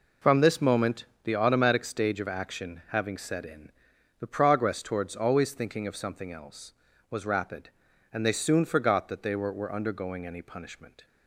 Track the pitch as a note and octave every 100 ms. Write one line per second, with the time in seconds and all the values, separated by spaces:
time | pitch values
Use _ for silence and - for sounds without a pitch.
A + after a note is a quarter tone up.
0 | _ _ D3 C#3 D#3 - C#3 A#2+ A#2 A#2
1 | - _ - G#2+ A#2 B2+ B2 A#2+ - -
2 | G#2+ G2+ G2 F#2 F#2+ - F2+ E2 - A2
3 | G2+ F#2+ - F2+ E2+ D#2 D2+ _ _ _
4 | _ _ A#2+ - C#3+ C#3+ A2 - - G#2+
5 | G2 - A2+ C#3 C#3 - A2 G#2+ G#2 -
6 | G#2 F2 F#2+ D#2+ D2 - - _ _ _
7 | _ A2+ G2+ G2 F2+ D2+ - _ _ _
8 | _ A2+ A2 G#2+ - D#3 D#3+ D#3 A#2+ G2
9 | - F#2 A2 G2+ G2+ G2 G2+ G#2 G#2+ G2
10 | F#2 F2+ F2 F2 - F2+ E2 - - -
11 | _ _